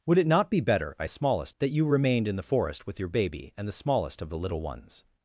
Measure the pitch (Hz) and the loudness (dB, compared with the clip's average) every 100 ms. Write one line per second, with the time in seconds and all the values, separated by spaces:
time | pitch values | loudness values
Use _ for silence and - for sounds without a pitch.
0 | - 170 160 165 208 196 120 98 76 - | 4 4 6 4 4 0 2 2 0 -6
1 | 78 - 143 101 71 - 139 151 156 139 | -6 -2 0 0 -2 -4 -2 0 2 4
2 | 135 123 104 95 - 127 82 73 - - | 4 2 0 -4 0 0 0 -4 -10 -6
3 | 90 113 92 73 69 - 104 - 147 131 | -2 0 0 -4 -14 -10 -6 -4 0 0
4 | 76 - 78 82 87 80 78 57 - - | -2 -8 -8 -6 -4 -4 -6 -10 -12 -16
5 | _ _ | _ _